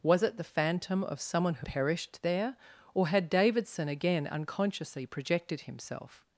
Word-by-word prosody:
Was 175 +6 +6
it 225 - +2
the 170 - -5
phantom 175 +4 0
of 145 -6 -6
someone 170 0 +1
who - - -11
perished 150 +5 -2
there, 195 +9 0 0.4
or 190 -2 +3
had 195 -2 +3
Davidson 200 -3 +3
again 150 +2 +1
unconsciously 155 -1 -3
projected 160 +4 -2
himself? - - -12
170 Hz, 150 wpm, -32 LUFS, 155-190 Hz, 0.4 s, Was